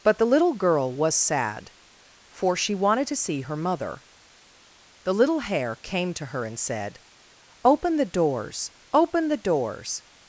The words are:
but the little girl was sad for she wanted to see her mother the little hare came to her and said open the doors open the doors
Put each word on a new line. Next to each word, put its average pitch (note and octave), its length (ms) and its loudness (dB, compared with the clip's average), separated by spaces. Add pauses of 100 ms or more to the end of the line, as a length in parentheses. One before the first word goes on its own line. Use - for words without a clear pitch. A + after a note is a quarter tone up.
but G#3+ 140 4
the A3+ 80 4
little D#4 280 4
girl D#3 400 2
was D#3 220 0
sad A#2+ 580 -2 (560)
for F3+ 280 -2
she - 180 -2
wanted G#3 340 2
to D4 80 -4
see D3 260 -2
her C3+ 160 -6
mother D3+ 500 -6 (960)
the F#3 100 0
little C#4+ 260 4
hare D3 360 -4
came F3+ 400 -4
to C#3+ 120 -8
her A#2+ 180 -4
and A2 140 -8
said G#2 400 -6 (640)
open D4+ 320 4
the B3+ 160 0
doors C3+ 600 -2 (220)
open E4 360 2
the D4 80 0
doors C3+ 680 -4 (260)